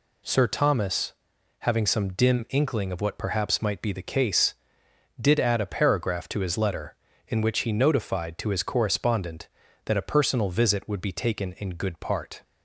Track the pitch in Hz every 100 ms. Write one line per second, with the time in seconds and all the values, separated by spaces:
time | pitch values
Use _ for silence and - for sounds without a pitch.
0 | _ _ - - 120 - 147 135 98 -
1 | - _ _ _ _ _ - 113 104 110
2 | 98 92 127 123 113 139 147 113 98 90
3 | 101 - 95 107 104 - 107 101 104 95
4 | - 139 120 - - - _ _ _ _
5 | _ - 123 147 123 117 101 - 147 98
6 | 92 87 - 107 92 95 107 87 76 _
7 | _ _ _ 110 110 - 117 104 139 135
8 | - 92 82 82 107 95 - 123 107 -
9 | 120 113 87 80 - _ _ _ - 101
10 | - 147 139 127 101 90 113 101 - 101
11 | 98 - 123 110 95 87 98 85 95 82
12 | - 95 - - _ _